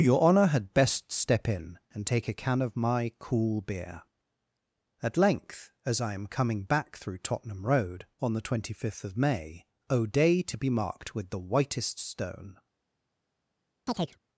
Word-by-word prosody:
Your 130 +3 +6
honour 195 +5 +9
had 125 - 0
best 135 -2 +4
step 120 -2 +2
in, 90 -5 -3
and 105 -1 -8
take 115 -1 +1
a - - -3
can 130 +2 0
of 120 -5 -2
my 120 0 0
cool 110 -4 0
beer." 90 -4 -8 1.0
At - - -3
length, - - +2
as 115 -1 +1
I 115 -4 -2
am 100 +1 -8
coming 110 -2 -1
back 150 +9 0
through 95 -3 -9
Tottenham 100 +1 -6
Road, 110 -10 +1 0.2
on 125 -3 +1
the 110 0 -2
twenty 110 -5 -3
fifth 110 -5 -6
of 100 +1 -8
May 90 - -1 0.2
O 120 -4 +3
day 165 - +5
to - - -6
be 135 -1 -1
marked 110 -6 -3
with 105 -5 -7
the 95 -3 -6
whitest 130 +1 0
stone! 95 -1 -8
115 Hz, 165 wpm, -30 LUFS, 100-130 Hz, 1.0 s, honour